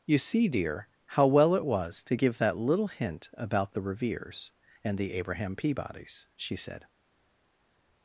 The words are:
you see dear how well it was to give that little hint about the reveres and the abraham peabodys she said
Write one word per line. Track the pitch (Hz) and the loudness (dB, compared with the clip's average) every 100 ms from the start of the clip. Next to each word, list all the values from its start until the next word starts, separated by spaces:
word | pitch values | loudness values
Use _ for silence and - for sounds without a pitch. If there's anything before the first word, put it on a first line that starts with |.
you | - 147 | 4 2
see | - 226 226 | 4 2 2
dear | 117 82 78 - _ _ | 2 0 -4 -10 _ _
how | - 135 | 4 6
well | 143 156 | 8 6
it | 190 | 4
was | 156 101 85 - | 0 -2 -2 -4
to | - | -2
give | 120 131 113 | 2 2 2
that | 110 87 | 0 0
little | 117 180 208 | 0 0 0
hint | - 101 80 - | -4 -6 -6 -12
about | - 107 110 98 | -10 -2 0 0
the | 107 | -4
reveres | 98 98 123 85 - - - _ _ _ | -4 -4 -4 -4 -8 -12 -14 _ _ _
and | 113 98 | -4 -2
the | 98 | -2
abraham | 92 90 87 98 | -4 -4 -4 -4
peabodys | 95 151 135 - - - - - | -4 -4 -4 -6 -12 -10 -12 -12
she | _ - | _ -8
said | 95 - - - _ _ _ _ _ _ _ _ _ _ _ | -6 -6 -10 -18 _ _ _ _ _ _ _ _ _ _ _